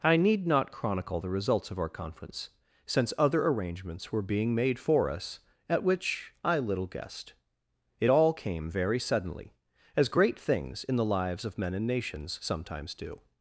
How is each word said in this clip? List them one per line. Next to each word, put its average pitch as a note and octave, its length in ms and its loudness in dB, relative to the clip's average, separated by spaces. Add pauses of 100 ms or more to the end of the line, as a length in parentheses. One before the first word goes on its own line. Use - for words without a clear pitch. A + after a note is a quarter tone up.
I E3 140 6
need G3 300 4
not D3 240 4
chronicle F#2 480 -2
the F2+ 100 -4
results G2 400 2
of F#2 80 -6
our E2 120 0
conference - 600 -10 (380)
since B2 320 0
other D3 260 4
arrangements F#2 680 -2
were A2 120 -2
being G#2+ 320 0
made B2 240 0
for B2 320 2
us - 300 -10 (280)
at E3+ 140 0
which - 500 -2 (100)
I E3 140 0
little G2 300 -2
guessed. - 460 -12 (680)
It A#2+ 120 4
all D#3+ 240 6
came E2 380 -6
very G2 300 0
suddenly, F#2 560 -4 (420)
as C#3+ 120 6
great F#3+ 300 4
things D2+ 460 -2
in B2+ 120 0
the A#2 80 2
lives F#2 420 0
of G2+ 100 -6
men F#2 160 -2
and G#2 140 -2
nations A2+ 560 -4
sometimes D#2+ 500 -6
do. - 280 -12 (200)